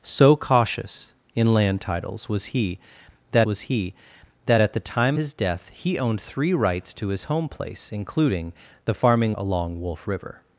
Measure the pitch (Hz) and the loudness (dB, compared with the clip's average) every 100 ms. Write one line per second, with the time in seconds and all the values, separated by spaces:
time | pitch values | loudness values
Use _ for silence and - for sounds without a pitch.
0 | - - 139 151 - 123 113 - - - | -10 6 6 6 4 4 4 -2 -8 -12
1 | - _ _ - 113 110 101 98 - 87 | -14 _ _ 2 4 4 4 0 -4 -6
2 | - 107 - 104 - 131 98 - _ - | -6 -10 -4 -4 -2 -2 -2 -6 _ -20
3 | - _ _ 123 107 104 - 123 90 - | -20 _ _ 2 2 0 -2 -4 -4 -10
4 | - - - _ - 117 107 - - - | -20 -20 -20 _ 2 4 4 0 -4 -2
5 | 123 151 151 - 92 87 - - 175 185 | 0 0 -4 -4 -4 -4 -8 -8 -4 -2
6 | 123 110 - - 160 175 101 90 - - | -2 -2 -6 -4 -2 2 0 -2 -8 -8
7 | 101 98 - 156 160 - - 95 - 104 | -4 -4 -4 -4 -4 -8 -10 -8 -8 -8
8 | 101 - 151 92 82 - - _ - 104 | -6 0 0 0 -6 -12 -20 _ -6 2
9 | 123 117 113 101 98 90 85 85 90 78 | 4 4 2 -2 -2 -2 -2 -4 -6 -6
10 | - 95 - - _ | -6 -6 -8 -18 _